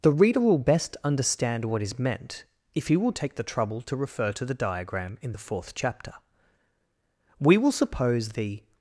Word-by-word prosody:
The 155 Hz, -, +7 dB
reader 205 Hz, -, +6 dB
will 225 Hz, -8 st, +6 dB
best 145 Hz, +4 st, +2 dB
understand 125 Hz, -4 st, +1 dB
what 110 Hz, -1 st, -2 dB
is 105 Hz, +4 st, -7 dB
meant, 125 Hz, -4 st, -4 dB, 0.3 s
if -, -, -3 dB
he 155 Hz, -, +5 dB
will 240 Hz, +7 st, +2 dB
take 145 Hz, -, -6 dB
the 115 Hz, -, -4 dB
trouble 110 Hz, -1 st, -3 dB
to 135 Hz, +2 st, -6 dB
refer 135 Hz, -6 st, -2 dB
to 125 Hz, -, -6 dB
the 135 Hz, +2 st, -4 dB
diagram 95 Hz, +1 st, -5 dB
in 125 Hz, -4 st, -7 dB
the 110 Hz, -, -10 dB
fourth -, -, -8 dB
chapter. -, -, -5 dB, 1.3 s
We 165 Hz, +7 st, +8 dB
will 280 Hz, +5 st, +4 dB
suppose 120 Hz, -, 0 dB
the 105 Hz, -1 st, -6 dB
125 Hz, 185 wpm, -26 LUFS, 110-155 Hz, 1.3 s, We